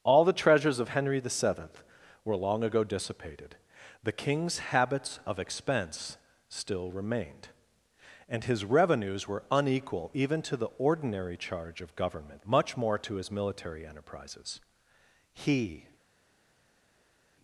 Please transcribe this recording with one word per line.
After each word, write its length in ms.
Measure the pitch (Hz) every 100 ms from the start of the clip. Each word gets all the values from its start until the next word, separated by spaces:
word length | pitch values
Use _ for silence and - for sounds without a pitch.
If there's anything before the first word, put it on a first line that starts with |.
All 220 | - 139
the 80 | 170
treasures 460 | 180 165 151 151 123
of 100 | 113
Henry 300 | 143 139 135
the 100 | 123
Seventh. 540 | - 110 90 - - - - - -
were 100 | 110
long 280 | 98 95 107
ago 200 | 113 113
dissipated; 720 | 107 98 - - 85 71 69 - _ - - -
the 100 | 110
king's 460 | - 143 147 170 - -
habits 460 | 135 127 139 - - -
of 100 | 95
expense 800 | 90 - - 127 85 - - - _ _ _
still 420 | - - 95 90
remained; 580 | 92 104 120 80 - - _ _ _ _ _ - - -
and 180 | 117
his 200 | 120 117
revenues 600 | 101 139 180 139 98 98 -
were 160 | 101 -
unequal 580 | 135 143 131 131 95 80
even 260 | 139 135 160
to 160 | - 131
the 140 | 110 -
ordinary 580 | 135 160 139 98 90 87
charge 440 | - 90 82 82
of 140 | 87
government, 520 | - 90 82 73 73 98
much 280 | 135 165 135
more 200 | 113 104
to 200 | - 101
his 120 | 92
military 560 | 101 101 98 90 80
enterprises. 760 | 80 76 - 76 69 - - - _ _ _ _ _ _ _
He 560 | - - 139 104 76 - _ _ _ _ _ _ _ _ _ _ _ _ _ _ _